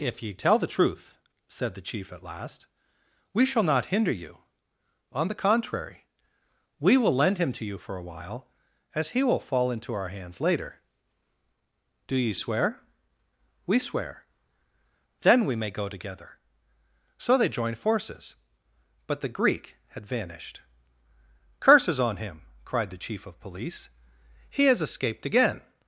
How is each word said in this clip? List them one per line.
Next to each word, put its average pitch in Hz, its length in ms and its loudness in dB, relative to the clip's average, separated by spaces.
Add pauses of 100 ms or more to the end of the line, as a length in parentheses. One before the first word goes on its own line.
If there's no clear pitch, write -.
"If 139 220 -6
ye 107 100 -6
tell 185 240 2
the 208 160 -2
truth," - 460 0 (280)
said 110 280 -6
the 92 120 -12
chief - 240 -8
at 90 120 -16
last, 90 420 -12 (680)
"we 240 120 4
shall 247 200 2
not 139 260 2
hinder 202 220 2
you. 85 320 -10 (680)
On 151 160 -2
the 170 140 -6
contrary, 147 680 0 (720)
we 196 180 6
will 208 180 4
lend 160 220 4
him 165 140 0
to 117 140 -6
you 101 120 -4
for 95 200 -8
a 90 60 -6
while, 87 460 -10 (460)
as 160 140 -2
he 262 160 0
will 208 160 2
fall 127 320 0
into 117 200 -6
our 98 140 -4
hands 90 320 -10
later." 123 420 -2 (1300)
"Do 135 80 -2
ye 120 180 2
swear?" 127 480 -2 (840)
"We 233 140 2
swear." 90 440 -6 (1000)
"Then 226 220 6
we 127 120 0
may 107 140 -4
go 101 180 -4
together." 98 500 -12 (800)
So 254 200 2
they 220 120 2
joined 117 280 -2
forces, - 600 -4 (720)
but 147 100 0
the 120 160 -6
Greek 185 440 -2 (160)
had 110 200 -8
vanished. 87 460 -8 (960)
"Curses 254 400 6
on 110 200 0
him!" 90 240 -8 (200)
cried 110 280 -2
the 92 140 -10
chief - 220 -8
of 90 140 -16
police. 101 480 -10 (600)
"He 277 180 2
has 240 140 4
escaped 131 460 -2
again!" 165 360 2 (240)